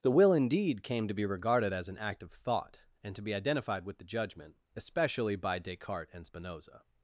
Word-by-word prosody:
The 130 - +6
will 190 +8 +9
indeed 150 - +3
came 115 -3 -1
to 105 - -3
be 105 +1 -1
regarded 100 +2 +2
as 90 -1 -3
an 95 - -10
act 105 -2 -5
of 90 - -15
thought, - - -3 0.2
and 100 -2 -9
to - - -9
be 105 0 -3
identified 100 -4 -1
with 100 - -10
the - - -19
judgment, 110 +1 -6 0.2
especially 105 -4 0
by 90 -1 -2
Descartes 90 0 -8
and 85 -1 -14
Spinoza. 85 -1 -13
100 Hz, 205 wpm, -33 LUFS, 90-115 Hz, 0.2 s, will